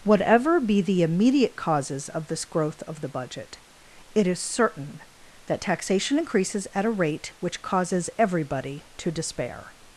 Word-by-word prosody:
Whatever 225 - +6
be 215 -6 +3
the 190 -3 +2
immediate 220 - +4
causes 145 -3 -2
of 160 -2 -7
this 160 -1 -3
growth 155 -2 -3
of 160 -1 -12
the 160 - -5
budget, 130 -2 -10 0.6
it 215 -2 +4
is 180 -2 0
certain 160 - -1 0.4
that - - -2
taxation 200 +9 +1
increases 210 - 0
at 195 +2 0
a - - +3
rate 170 -8 -2
which 175 -2 -5
causes 185 -2 0
everybody 150 - -1
to 180 - -3
despair. 165 -1 -6
180 Hz, 150 wpm, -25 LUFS, 160-215 Hz, 0.6 s, Whatever